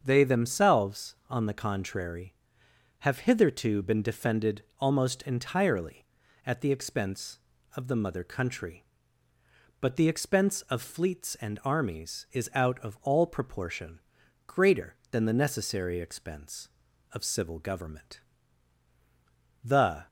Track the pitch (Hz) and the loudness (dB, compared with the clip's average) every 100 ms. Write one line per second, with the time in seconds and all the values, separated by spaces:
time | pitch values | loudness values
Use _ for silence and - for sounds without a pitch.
0 | 135 139 139 120 120 - 202 131 98 101 | 6 6 8 4 2 4 6 6 4 -4
1 | - - _ 127 107 104 107 98 92 101 | -14 -18 _ -2 -2 -2 -4 -4 -4 -6
2 | 87 85 92 _ _ _ _ _ _ _ | -6 -8 -12 _ _ _ _ _ _ _
3 | 143 127 - 233 180 - 117 104 95 110 | -2 0 2 6 4 4 0 0 0 0
4 | 107 - 120 110 110 104 _ _ 135 139 | 0 -2 -2 0 0 -2 _ _ 0 2
5 | 131 127 - 123 - 180 196 104 80 - | 0 -2 -4 -4 -2 0 2 0 -4 -12
6 | _ _ _ _ - 123 143 135 - - | _ _ _ _ -6 -2 0 -2 -2 -4
7 | 98 95 - - _ _ _ - 127 120 | -4 -6 -10 -16 _ _ _ -12 -4 -2
8 | 101 90 87 - 127 - 87 - _ _ | -2 -4 -8 -4 -4 -4 -10 -12 _ _
9 | _ _ _ _ _ _ _ _ 131 131 | _ _ _ _ _ _ _ _ -2 2
10 | 160 160 - 190 196 - - 127 - - | 2 0 0 2 2 0 -4 -6 -4 -2
11 | 185 175 - - 110 104 135 156 117 80 | -2 -2 -10 -8 -6 -4 -2 0 -2 -4
12 | 82 - - - - 139 127 123 110 - | -12 -14 -6 -6 -2 0 0 0 -10 -8
13 | 139 147 170 - 131 - 87 - 80 82 | 0 2 2 -2 -6 -6 -6 -6 -12 -16
14 | _ _ _ _ - - 190 185 - _ | _ _ _ _ -8 4 4 4 -2 _
15 | _ 117 110 120 143 117 - 101 90 87 | _ 0 2 2 2 0 -4 -4 -2 -4
16 | 82 - - 76 73 - - _ _ _ | -6 -12 -12 -14 -14 -16 -16 _ _ _
17 | _ 98 - - 85 82 98 92 82 78 | _ -8 -4 -4 -4 -6 -6 -8 -8 -14
18 | _ - _ _ _ _ _ _ _ _ | _ -20 _ _ _ _ _ _ _ _
19 | _ _ _ _ _ _ 117 139 107 78 | _ _ _ _ _ _ 2 4 4 0
20 | - | -12